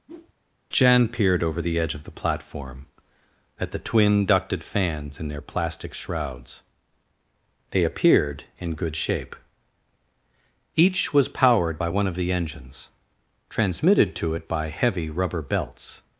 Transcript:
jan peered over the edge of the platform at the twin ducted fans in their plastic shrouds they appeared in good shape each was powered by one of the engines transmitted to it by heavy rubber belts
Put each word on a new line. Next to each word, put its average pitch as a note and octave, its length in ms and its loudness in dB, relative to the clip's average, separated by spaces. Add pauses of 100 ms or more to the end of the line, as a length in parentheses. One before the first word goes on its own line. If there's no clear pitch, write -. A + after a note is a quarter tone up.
(720)
jan B2 380 4
peered F#2 340 2
over E2 160 -2
the E2 180 -2
edge E2 160 -2
of D2+ 100 -10
the - 80 -12
platform C2+ 720 -6 (760)
at - 120 -4
the G2 60 -6
twin G#2 480 4
ducted F#2 380 2
fans D2+ 560 -4
in D#2 80 -4
their D2 140 -6
plastic E2 520 -6
shrouds C#2+ 680 -8 (1080)
they F#2 120 2
appeared D#2+ 640 2 (120)
in E2+ 160 -4
good D#2+ 220 -4
shape D2+ 400 -4 (1400)
each F#3 380 2
was C#3+ 140 4
powered F2+ 500 2
by E2+ 140 -2
one G2 180 2
of F2+ 100 -2
the F2+ 160 0
engines D#2+ 580 -4 (600)
transmitted A2+ 680 2
to D#2+ 200 -2
it E2 140 -6
by D#2+ 220 -2
heavy F2 380 -2
rubber E2+ 340 -2
belts - 600 -6 (180)